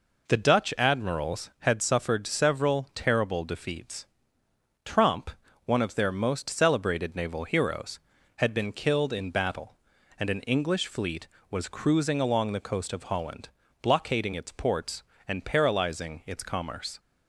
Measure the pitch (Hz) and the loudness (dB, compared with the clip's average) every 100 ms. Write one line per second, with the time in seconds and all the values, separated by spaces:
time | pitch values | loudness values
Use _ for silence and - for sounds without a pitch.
0 | _ _ - 120 120 185 - - 127 139 | _ _ 0 4 6 6 4 2 2 2
1 | 104 82 76 92 - _ - 110 - 123 | 0 -2 -2 -4 -8 _ 0 2 2 0
2 | - 110 104 - 147 139 143 139 135 - | 2 -2 -2 2 2 4 0 0 -4 -2
3 | - 113 101 87 82 - - 82 - - | 2 2 2 -2 -2 -6 -6 -8 -10 -14
4 | - _ _ _ _ _ _ _ - - | -14 _ _ _ _ _ _ _ 0 4
5 | 208 87 - - _ _ - 123 110 - | 4 2 -8 -16 _ _ 0 2 2 0
6 | 101 92 117 139 - - 165 127 95 85 | 0 2 -2 -2 -6 2 4 4 0 0
7 | 82 87 85 82 82 165 107 80 - - | -2 -4 -6 -6 -2 0 0 -4 -10 -14
8 | _ _ _ - 120 110 104 - 151 147 | _ _ _ -2 0 0 -4 -2 0 2
9 | 147 107 95 98 92 82 78 _ _ _ | 0 -2 -2 0 0 -4 -12 _ _ _
10 | _ - 101 98 - 131 151 185 - - | _ -4 -2 -2 0 0 2 -2 -2 -4
11 | 95 80 - _ _ 98 - - 151 156 | -4 -4 -12 _ _ -6 -6 0 2 4
12 | 151 143 127 117 107 101 - 101 - 92 | 2 0 2 2 2 -2 -2 -4 -4 -8
13 | - 92 80 - - _ _ _ 113 151 | -4 -4 -4 -12 -18 _ _ _ 2 2
14 | - 120 104 87 - - 127 85 - - | 2 -2 -2 -6 -10 -2 0 0 -4 -12
15 | _ _ - 95 - 151 147 101 90 78 | _ _ -6 -6 0 2 2 2 0 -4
16 | 85 78 - 90 - 95 82 - - - | -8 -10 -10 -10 -4 -4 -4 -8 -10 -12
17 | _ _ | _ _